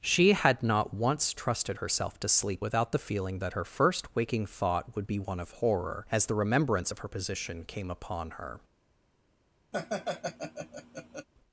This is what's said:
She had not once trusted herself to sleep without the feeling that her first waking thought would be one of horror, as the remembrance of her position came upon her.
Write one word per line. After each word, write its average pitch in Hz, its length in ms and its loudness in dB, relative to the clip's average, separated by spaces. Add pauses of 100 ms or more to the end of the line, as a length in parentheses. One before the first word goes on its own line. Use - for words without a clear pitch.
She 185 300 6
had 135 300 4
not 107 320 2
once 123 360 2
trusted - 460 -2
herself - 460 -2
to 107 80 0
sleep 101 340 2
without 113 320 0
the - 60 0
feeling 95 400 -2
that 95 160 -2
her 90 100 -2
first - 500 0
waking 113 300 2
thought 90 500 -2
would 101 120 -2
be 101 120 -2
one 95 220 -4
of 87 120 -8
horror, 98 600 0
as 110 140 2
the 113 80 0
remembrance 107 580 2
of 101 80 -8
her - 100 -8
position 92 540 -6
came 92 300 -6
upon 85 380 -6
her. 64 280 -10 (3000)